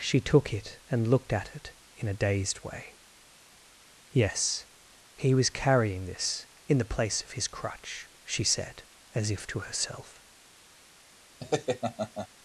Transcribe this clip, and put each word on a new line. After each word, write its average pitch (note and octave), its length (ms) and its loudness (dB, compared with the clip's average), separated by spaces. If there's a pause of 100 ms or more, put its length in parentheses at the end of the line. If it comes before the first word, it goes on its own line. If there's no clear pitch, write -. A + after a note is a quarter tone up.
She - 180 2
took - 320 4
it - 280 -8 (100)
and A#2 180 2
looked B2 240 4
at G2+ 240 -2
it - 180 -14 (200)
in - 140 -6
a G2+ 60 -2
dazed G2+ 480 0
way. - 360 -12 (1120)
"Yes. - 540 2 (500)
He C3 200 4
was B2+ 160 4
carrying A2 540 2
this - 420 -6 (200)
in C#3+ 120 4
the A2+ 140 -2
place A2 280 0
of - 120 -16
his - 140 -4
crutch," - 640 -10 (140)
she - 200 -4
said, - 380 -2 (320)
as G#2+ 160 0
if G2+ 180 -4
to - 120 -4
herself. - 640 -8 (2250)